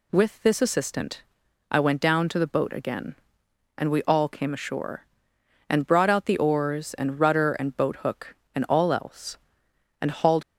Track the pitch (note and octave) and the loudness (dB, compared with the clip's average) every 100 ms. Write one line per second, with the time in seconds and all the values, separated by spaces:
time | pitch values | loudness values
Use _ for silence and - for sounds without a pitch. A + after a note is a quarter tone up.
0 | _ E3+ G#3+ - A3+ G#3+ B3+ - - - | _ 2 2 2 0 2 0 -2 -4 -8
1 | D2+ - _ _ _ _ _ D3 D3 C#3+ | -8 -10 _ _ _ _ _ 2 2 2
2 | D#3+ D#3+ E3+ F3 D#3+ D#3 - - - A2+ | 2 2 0 -2 -2 -2 -2 -6 -8 -8
3 | - - _ _ _ _ _ - D3+ D3+ | -10 -16 _ _ _ _ _ -6 -2 -2
4 | - D#3 D3+ - C#3+ C#3+ - C3+ - - | 2 2 0 -4 -6 -6 -8 -8 -8 -12
5 | _ _ _ _ _ _ _ D3+ C#3 E3+ | _ _ _ _ _ _ _ -2 4 4
6 | F#3+ G3+ - F#3+ D3+ D3+ D3 D3 D3+ - | 4 2 0 0 2 2 0 -4 -8 -6
7 | C#3 C#3 D3+ D#3 D3+ - C#3 C3+ C#3 - | -6 2 2 4 0 0 -4 0 -2 0
8 | C3+ - - _ _ C#3 - D3+ F3 C3 | -6 -6 -16 _ _ -6 0 2 2 -2
9 | - - - - _ _ _ _ _ _ | -4 -16 -16 -16 _ _ _ _ _ _
10 | D3 - E3 D#3+ - | -6 2 2 2 -2